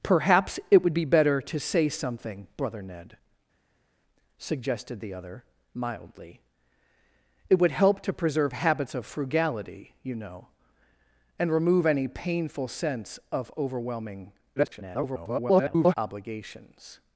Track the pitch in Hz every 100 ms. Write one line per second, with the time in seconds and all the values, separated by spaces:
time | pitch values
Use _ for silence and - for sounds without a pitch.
0 | - 175 147 185 196 - - 196 180 160
1 | 151 160 147 139 - 147 - 180 156 -
2 | 131 120 117 98 98 - 127 107 95 87
3 | 87 - _ _ _ _ _ _ _ _
4 | _ _ _ _ - 143 123 120 - 113
5 | 104 92 90 113 _ _ _ 123 120 101
6 | 92 95 85 - _ _ _ _ _ _
7 | _ _ _ _ _ 180 175 143 196 202
8 | - - 165 147 143 120 160 143 143 131
9 | 110 - 135 160 160 113 92 92 - _
10 | 131 117 101 90 123 _ _ _ _ _
11 | _ _ _ - 170 160 170 180 160 143
12 | 131 - 180 170 160 - 127 - 160 123
13 | 104 - _ 139 120 - 135 127 120 117
14 | 110 98 92 _ _ - - - 95 90
15 | 131 131 85 117 120 190 143 170 160 175
16 | 107 104 101 110 - - - _ - -
17 | _